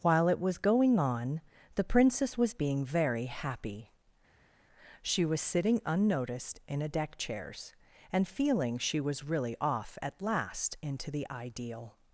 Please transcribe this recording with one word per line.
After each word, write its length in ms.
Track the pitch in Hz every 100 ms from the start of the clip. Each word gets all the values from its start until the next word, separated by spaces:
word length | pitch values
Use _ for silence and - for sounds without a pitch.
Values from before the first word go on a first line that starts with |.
While 280 | 175 160 170
it 100 | -
was 180 | 185 175
going 400 | 202 233 262 226
on 440 | 139 120 123 156 - - -
the 80 | -
Princess 540 | 185 240 262 - 269 -
was 160 | 233
being 300 | - 143 139
very 420 | 131 165 147 117
happy. 680 | 123 - 143 123 110 104 113 _ _ _ _ _ _ _ _ _ - -
She 220 | - -
was 160 | 160 156
sitting 400 | - 175 190 233
unnoticed 760 | - 170 208 156 123 123 - - -
in 120 | 143
a 80 | 151
deck 280 | 156 156 -
chairs 560 | - 107 69 - - _ _ - -
and 160 | 185 190
feeling 500 | - 285 233 120 123
she 220 | - 151
was 240 | 143 143
really 320 | 143 160 120 120
off 380 | 147 120 - -
at 200 | 143 -
last 560 | 202 202 98 - - -
into 300 | 151 139 -
the 160 | 147 -
Ideal. 640 | 127 123 113 120 113 117 _ _